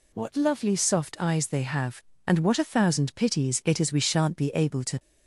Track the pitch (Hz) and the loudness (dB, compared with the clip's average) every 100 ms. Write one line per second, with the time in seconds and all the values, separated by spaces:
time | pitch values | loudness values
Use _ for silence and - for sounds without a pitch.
0 | _ 208 226 285 294 285 208 190 - 185 | _ -10 -6 0 0 0 0 0 2 0
1 | 151 - 170 160 151 139 131 143 127 - | -2 -4 0 0 0 -2 -2 -2 -4 -8
2 | - - - 175 165 233 311 240 196 143 | -20 -10 0 2 4 0 0 2 2 2
3 | 143 - 233 - 131 127 - 156 156 147 | -2 0 -2 0 -2 0 0 0 0 0
4 | - 165 156 165 143 160 151 135 127 135 | 0 0 0 0 -2 0 0 -2 -4 -8
5 | _ _ | _ _